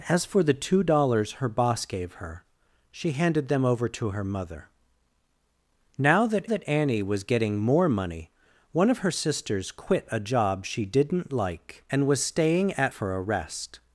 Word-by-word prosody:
As 175 +2 +3
for 195 -3 +3
the 145 -4 +4
two 185 +8 +1
dollars 130 - +3
her 130 -2 -3
boss 120 +1 0
gave 90 -4 -7
her, 85 +1 -13 0.5
she 170 - -4
handed 155 -1 +1
them 135 -2 +2
over 120 -1 +1
to 115 -2 -5
her 105 +1 -5
mother. 95 -3 -8 1.3
Now 150 - +6
that 215 0 -2
that 215 -7 -3
Annie 145 -8 +1
was 100 0 -3
getting 110 -2 0
more 140 - +4
money, 85 - -3 0.4
one 185 +9 +4
of 255 - +2
her 185 -3 0
sisters 145 -12 -2
quit - - -2
a 115 - -1
job 100 -4 0
she 115 -3 -4
didn't 145 - 0
like 95 - -5
and 135 +1 +1
was 140 -3 +3
staying 175 +3 +2
at 135 -2 0
for 95 -6 -5
a 95 - -4
rest. - - -5
125 Hz, 175 wpm, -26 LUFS, 105-155 Hz, 1.3 s, Now